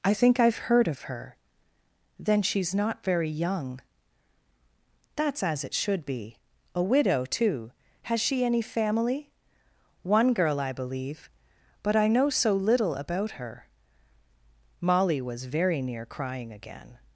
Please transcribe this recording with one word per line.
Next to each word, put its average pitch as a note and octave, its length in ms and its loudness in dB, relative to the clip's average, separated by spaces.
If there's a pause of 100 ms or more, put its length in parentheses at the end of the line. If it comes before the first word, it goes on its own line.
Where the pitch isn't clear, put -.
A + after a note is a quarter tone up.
"I G3+ 100 2
think B3 260 4
I've A#3 180 4
heard A#3+ 300 2
of D3 160 -6
her. B2 340 -12 (800)
Then G#3 240 2
she's F#3 320 -2
not G#3 300 -2
very E3+ 260 0
young? D3+ 520 -4 (1300)
That's D4 280 0
as D#3 200 -2
it B2+ 100 -8
should F#3+ 320 -2
be. A#2 320 -6 (360)
A F3+ 80 -2
widow F#3+ 440 2
too. C3+ 460 -2 (320)
Has A#3 160 -2
she B3+ 240 0
any A#3+ 180 2
family?" A3+ 680 -2 (760)
"One A3 300 4
girl, D#3 260 2
I C3+ 120 -4
believe. C3 580 -6 (540)
But G#3+ 120 2
I G#3+ 120 4
know B3 220 4
so A#3 240 2
little G3 420 2
about F#3 360 -4
her!" A#2+ 360 -12 (1120)
Molly F3+ 420 2
was B2 240 -6
very D3+ 360 0
near A#2+ 240 -4
crying B2+ 460 -8
again. A2+ 460 -16 (180)